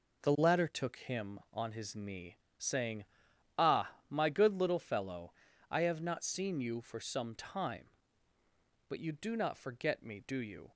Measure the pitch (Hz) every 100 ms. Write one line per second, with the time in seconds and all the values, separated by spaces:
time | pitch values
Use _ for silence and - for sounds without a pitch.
0 | _ _ - 147 165 175 165 - 127 -
1 | - 123 101 101 - 107 113 110 104 107
2 | 101 95 87 - _ _ - 135 117 107
3 | - _ _ _ _ - 160 127 98 -
4 | _ 147 156 147 214 190 180 175 - 113
5 | 95 87 87 _ - _ _ 156 170 160
6 | 170 170 - - 196 165 120 117 - 113
7 | - 139 117 110 - 196 160 104 - _
8 | _ _ _ _ _ _ _ _ _ -
9 | 160 151 214 226 175 - 135 120 156 -
10 | 113 104 - 135 110 87 -